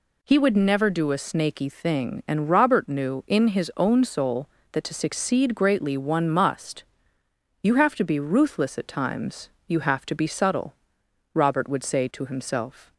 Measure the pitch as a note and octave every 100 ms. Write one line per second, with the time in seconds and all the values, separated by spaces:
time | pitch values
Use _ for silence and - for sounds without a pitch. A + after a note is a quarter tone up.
0 | _ _ _ C#4 C4+ G3+ G3 G3+ G#3+ E3+
1 | D3+ C#3 - E3 D#3 - C#3 - E3+ D3
2 | B2 - - D3+ D3+ F#3 B3 B3 - C#3
3 | C3+ C3+ - G#3 A3+ G3 D#3+ - F#3+ B3
4 | B3+ - C3+ A#2+ C#3+ _ _ D#3 - -
5 | D#3 - - B3 C4+ A3+ F#3+ G3+ D3 C#3
6 | C#3 E3 E3 D#3+ F3 - - - _ _
7 | _ _ _ _ _ _ G3 A#3+ D4+ -
8 | F3 D3 D3 G#3+ D4+ - C#3 - - -
9 | B2+ A2+ A2+ - - _ - E3 D3 C3+
10 | - D3+ D#3 - F#3+ D#3 - _ _ _
11 | _ _ _ D#3+ C#3+ C#3 C3 C#3 - C#3
12 | B2+ - C3+ C3 - B2+ A#2+ - -